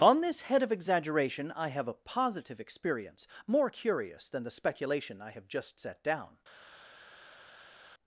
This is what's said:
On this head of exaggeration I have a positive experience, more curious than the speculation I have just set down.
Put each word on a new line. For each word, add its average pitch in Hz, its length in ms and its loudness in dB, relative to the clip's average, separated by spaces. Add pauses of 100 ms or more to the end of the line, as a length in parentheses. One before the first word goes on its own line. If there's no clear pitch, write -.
On 247 200 10
this 339 200 0
head 262 220 4
of 226 80 0
exaggeration 156 800 0
I 160 160 -4
have 131 200 -4
a 117 60 -4
positive 196 640 -4
experience, 110 680 -4 (180)
more 262 240 4
curious 127 600 -2
than 127 140 -4
the 117 80 -6
speculation 135 720 -2
I 107 100 -12
have 98 180 -16
just - 280 -4
set - 280 -8
down. 139 340 -4 (1700)